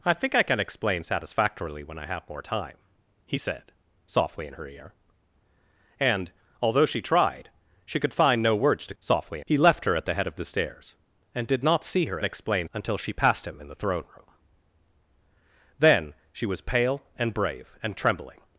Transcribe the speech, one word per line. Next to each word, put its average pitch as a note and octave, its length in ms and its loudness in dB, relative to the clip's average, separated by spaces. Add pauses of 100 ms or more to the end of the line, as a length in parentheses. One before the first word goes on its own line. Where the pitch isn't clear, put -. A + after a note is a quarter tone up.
"I F3 80 4
think C4 220 -2
I A#3 80 4
can A#2+ 160 0
explain G2 440 -2
satisfactorily E2 800 -2
when D#2 160 -12
I D2+ 60 -10
have E2+ 220 -6
more D2 140 -10
time," G2 360 -6 (500)
he D#3 100 -4
said, - 340 -8 (360)
softly D#2+ 400 -2
in C2+ 80 -14
her D#2 120 -10
ear, C#2 260 -16 (1040)
and, G2+ 320 2 (300)
although B2+ 260 4
she A2+ 140 -4
tried, A2+ 480 2 (360)
she - 140 -4
could C3 140 -2
find C3 280 4
no A2+ 140 4
words A#2 320 2
to - 140 -12
softly. D#2+ 440 -2
He D3+ 120 2
left D#3+ 280 4
her F#2 100 4
at D#2+ 100 -2
the F2 80 0
head F#2 140 0
of E2 100 -8
the F2 80 -6
stairs, - 500 -6 (400)
and A#2+ 120 -4
did B2+ 160 0
not D#3+ 200 2
see F3+ 220 0
her F2+ 180 -6
explain G2 500 -4
until G#2+ 240 -4
she - 140 -8
passed - 340 0
him D2 140 -10
in D2 80 -14
the C#2+ 80 -14
throne F#2 280 -2 (120)
room. - 120 -20 (1500)
Then G#2+ 360 4 (180)
she - 140 -4
was F#2+ 140 -2
pale B2+ 420 0 (140)
and A#2 160 -2
brave D#2 500 -4
and G#2 140 -6
trembling. E2 440 -2 (200)